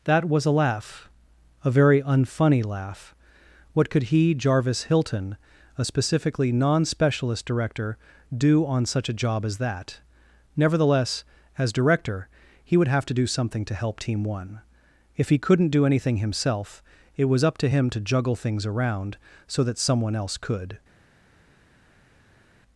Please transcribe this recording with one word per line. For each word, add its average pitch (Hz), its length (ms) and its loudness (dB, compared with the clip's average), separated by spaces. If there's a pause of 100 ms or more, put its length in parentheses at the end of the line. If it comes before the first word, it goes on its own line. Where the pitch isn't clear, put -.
That 165 220 2
was 147 200 0
a 151 40 2
laugh. 139 580 -2 (540)
A 139 60 0
very 139 320 6
unfunny 135 640 2
laugh. 98 500 -10 (580)
What 156 180 0
could 147 120 0
he, 160 300 2
Jarvis 131 500 0
Hilton, 101 540 -2 (400)
a 131 80 -2
specifically 139 680 -2
non 147 340 2
specialist 131 580 -2
director, 113 540 -4 (380)
do 151 280 4
on 127 220 0
such - 240 -4
a 120 40 -4
job 110 300 -2
as 104 140 -6
that? 107 420 -8 (560)
Nevertheless, 147 680 2 (340)
as 123 160 -2
director, 127 540 0 (360)
he 175 140 2
would 170 100 4
have 135 180 0
to 131 80 -6
do 123 120 0
something 113 400 -4
to - 80 -6
help 107 260 -6
Team 107 260 -4
One. 104 380 -8 (560)
If - 120 -2
he 147 100 4
couldn't 175 320 2
do 143 160 4
anything 131 300 0
himself, 104 680 -4 (340)
it 139 80 2
was 131 180 2
up 156 160 0
to 143 100 0
him 131 240 2
to 113 100 -6
juggle 123 340 0
things 107 300 -4
around 104 520 -4 (300)
so - 160 -2
that 117 160 -2
someone 113 360 0
else 101 220 -6
could. 98 420 -8 (2000)